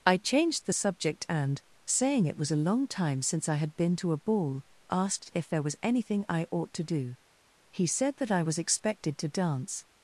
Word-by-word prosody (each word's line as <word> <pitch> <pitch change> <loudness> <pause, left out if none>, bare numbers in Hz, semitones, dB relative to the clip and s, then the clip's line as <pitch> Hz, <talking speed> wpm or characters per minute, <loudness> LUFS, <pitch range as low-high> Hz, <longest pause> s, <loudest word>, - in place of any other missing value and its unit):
I 185 0 +7
changed 295 - +2
the 190 - +1
subject 180 -5 0
and, 140 -4 -1 0.2
saying 260 - +4
it 145 - -3
was 150 0 -1
a - - +3
long 205 - +2
time 150 - -1
since 160 +4 +1
I 155 - +2
had 155 +1 -2
been 175 0 +2
to 170 -3 0
a - - -1
ball, 150 -8 -1 0.3
asked 190 +2 0
if 170 -4 -3
there 160 -3 0
was 150 0 -2
anything 215 -3 +1
I 165 0 0
ought 170 - -3
to 175 - -3
do. 135 -6 -3 0.5
He 180 - 0
said 270 - +2
that 270 -7 -2
I 180 -2 +4
was 160 0 0
expected 170 -2 +1
to 160 - -3
dance. 155 -5 -2
170 Hz, 210 wpm, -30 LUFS, 155-200 Hz, 0.5 s, I